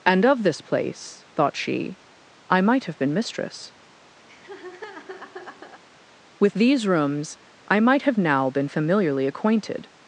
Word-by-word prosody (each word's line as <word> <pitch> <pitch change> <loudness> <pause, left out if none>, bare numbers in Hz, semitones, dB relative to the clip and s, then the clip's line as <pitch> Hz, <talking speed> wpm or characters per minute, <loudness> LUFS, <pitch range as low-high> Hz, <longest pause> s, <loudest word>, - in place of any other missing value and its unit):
"And 185 +3 +5
of 260 -3 +4
this 170 -7 0
place," - - -6
thought - - +1
she, 65 -1 -5 0.5
"I 185 - +5
might 235 +7 +2
have 170 -4 -10
been 135 +2 -1
mistress! 215 +7 -6 2.7
With 205 -1 +2
these 235 +2 +3
rooms 150 -4 -1 0.3
I 190 - +4
might 260 +5 +4
have 285 -4 +1
now 140 -8 +2
been 140 +1 -2
familiarly 155 -2 0
acquainted! 215 +9 -2
185 Hz, 125 wpm, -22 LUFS, 145-220 Hz, 2.7 s, And